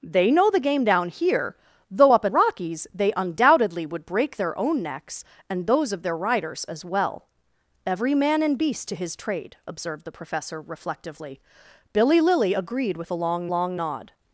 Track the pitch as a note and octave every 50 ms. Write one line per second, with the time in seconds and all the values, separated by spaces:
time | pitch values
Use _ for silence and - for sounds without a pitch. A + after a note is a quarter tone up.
0 | - E3+ D#3+ F#3 F3+ A3 C#4+ F4 F#4+ G#4+ G4 F#4 B3+ C#4+ C#4+ C#4+ B3+ G#3+ F#3+ F3+
1 | F3 F3 - - E4 F4+ B3+ - C#3 G#2 - _ _ _ _ _ _ _ F#3+ G#3
2 | C#4 C#4 B3 G#3+ - G3 G3+ D#4 G#4 A#4 - - F3+ E3 E3 D#3 - - - F3+
3 | G3+ G3 - - F#3+ F3+ E3 D#3 A#3+ C#4 D#4+ D#4 A#3 F#3+ E3 F3 E3 D3 E3+ E3
4 | D3+ - F3 G#3 C#4+ - - - F#3+ E3 - - G#3 D4 E4 C4 F3 D3+ C3 D3+
5 | _ - - - - _ - - _ _ F#3+ F3+ F3 F3+ A#3+ D4+ D#4 A3 G3 E3+
6 | D#3+ F3+ E3 D#3+ F3 A3 B3 G#3 D#3 D#3 C#3 - - - E3 D3+ - E3+ F3+ G3+
7 | F#3 C#3 - - _ _ _ _ _ _ _ _ _ _ _ _ _ F#3+ F#3 F3
8 | A3+ C4+ D4 C#4 C#4 D4 D#4 D#4 D#4 D4+ C#4+ A3+ D#4+ D4+ - - - - G#3 F3
9 | F3+ E3 - - - - G3 E3 B2+ - - _ _ - E3 - - F3 D3+ D3+
10 | _ D#3+ - - E3 - - D#3 - - E3 D#3+ D3 D#3+ E3 - - F3 D3+ _
11 | - E3+ D3+ - D#3+ C#3+ C#3 _ _ _ _ - - - - _ _ _ _ G#3
12 | A#3 C4+ D#4+ E4+ D#4+ F4 F4+ D#4 A3 F3+ G3 F#3+ F3+ - A#3 C4 C4 G#3 E3+ D#3+
13 | E3 - F3+ E3+ E3+ E3+ E3+ F3 F3 F3 F3 F3 F3+ F3+ F3+ F3 E3 D#3 C#3+ A2+
14 | F#2+ - _ _ _ _